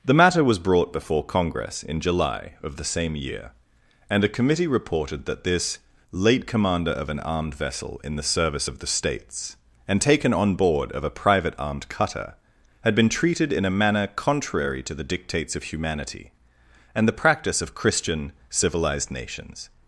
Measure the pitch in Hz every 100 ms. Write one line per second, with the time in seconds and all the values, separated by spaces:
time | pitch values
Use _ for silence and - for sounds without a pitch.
0 | - 151 180 170 139 101 90 90 78 80
1 | - 78 - 92 85 62 - - - 78
2 | 87 87 73 52 - - 76 71 82 87
3 | 82 76 67 53 - _ _ _ _ _
4 | _ 101 104 - 127 156 175 120 - 80
5 | 73 76 - - 90 87 - - _ _
6 | _ 90 104 127 - 113 98 87 82 -
7 | 76 73 - 80 78 69 69 - - -
8 | 73 76 73 - 82 71 - 65 - -
9 | 80 60 - - - - _ _ - 98
10 | 143 151 139 92 101 90 92 73 64 -
11 | 73 - 101 98 85 - 73 69 - -
12 | 107 60 50 - _ _ _ _ 113 107
13 | 113 - 170 170 156 - 95 95 107 104
14 | 101 - - 143 - 85 69 65 - 73
15 | 71 90 - 87 71 76 - 78 80 76
16 | 65 - - _ _ _ _ _ _ 110
17 | 110 - 160 151 95 - 80 - 113 -
18 | - 78 73 - _ - 90 85 80 71
19 | - 65 58 - - - - _